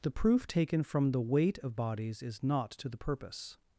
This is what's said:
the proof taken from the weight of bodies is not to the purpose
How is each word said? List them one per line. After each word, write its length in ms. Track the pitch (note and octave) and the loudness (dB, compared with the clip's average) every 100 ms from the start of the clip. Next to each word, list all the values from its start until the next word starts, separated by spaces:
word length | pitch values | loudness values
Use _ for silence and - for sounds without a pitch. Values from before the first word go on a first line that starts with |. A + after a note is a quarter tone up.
the 80 | D3+ | -4
proof 380 | - A3 B3 - | 2 4 4 2
taken 340 | E3+ D#3+ D#3+ | 0 2 2
from 300 | D3 D3 C#3 | 2 2 2
the 80 | B2+ | 2
weight 380 | A#2 C#3+ E3+ - | 2 4 2 0
of 180 | C3 A2+ | -6 -4
bodies 460 | A2+ G#2+ A2 A2 | -4 -2 -6 -6
is 200 | A#2+ G#2+ | -10 -4
not 280 | C3+ C#3+ A2+ | 0 0 -2
to 160 | - B2 | -8 -10
the 80 | A#2 | -6
purpose 640 | - C#3 F2 - - - _ | -4 -4 -6 -12 -14 -18 _